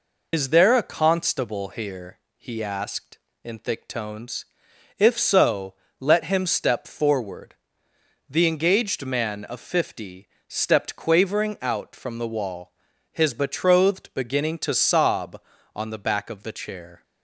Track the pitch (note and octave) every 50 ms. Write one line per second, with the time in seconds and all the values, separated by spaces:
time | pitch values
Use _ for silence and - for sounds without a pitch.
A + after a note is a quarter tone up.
0 | _ _ _ _ _ _ - D#3 C3+ C3 D3+ E3 F3+ G#3+ B3+ B3 - - - -
1 | D#3 D#3 E3 E3+ - - - - B2 G#2 G#2+ G2+ G2 F#2 - A#2 A2 G2+ F#2+ F#2
2 | F2+ F2+ F#2 _ _ _ _ _ _ - A#2 A2 G#2+ G2+ G2+ G2 G2+ G#2+ - -
3 | _ _ - _ _ _ _ _ _ A#2+ A2+ A2 _ - A#2 - _ - - B2
4 | G#2+ G#2+ G#2+ G#2+ A#2 B2 - - - _ _ _ _ _ _ _ _ _ _ _
5 | G3 A#3 B3 - - - - F#3+ D3+ A#2+ G#2+ G2 F#2+ F#2+ _ _ _ _ _ _
6 | C3 C#3+ D#3+ - E3 D3+ G3 F#3 F#3 F3 - - - C#3 A#2+ - _ - - -
7 | D3+ D3 D3 C3 A2+ G2+ F#2 F2+ F#2 _ - _ _ _ _ _ _ _ _ _
8 | _ _ _ _ _ _ B2+ D#3+ F3 E3 E3 D3 D3+ E3+ F#3+ A3+ A#3+ G3 - -
9 | C#3+ C3 C3 B2 A#2 G#2+ G#2 G#2 G#2 - B2 A#2+ - - - F3+ D#3 - - -
10 | G#2+ F#2 F2+ F#2 G2 _ _ _ _ _ - - - - E3+ D3 - - - -
11 | - E3 D#3+ E3+ G3 F3 G3 G#3 G#3+ G#3+ G#3 - B2+ B2+ A2+ G#2 G2 _ - -
12 | - B2+ A#2 A#2 A#2+ A#2 A2+ A2 G2+ F#2+ F2+ F2 F2+ _ _ _ _ _ _ _
13 | _ _ _ - D#3+ D3 A#2+ A#2 C#3+ C#3 - - - F#3 F3+ F3+ F#3 G3 F#3+ -
14 | - - _ C3+ B2+ A#2 C3+ C#3+ D3 D#3 E3 E3 - - B2+ - - - - E3
15 | D3+ B2 G#2 F#2+ F2+ F2 F#2 G#2 _ _ _ _ _ _ _ G#2+ A2 A2 G#2+ G#2+
16 | G2 A2+ G#2 G#2 - - G#2+ G2 G2+ A2 - - - - G2 F2+ E2+ E2+ F2 _
17 | _ _ _ _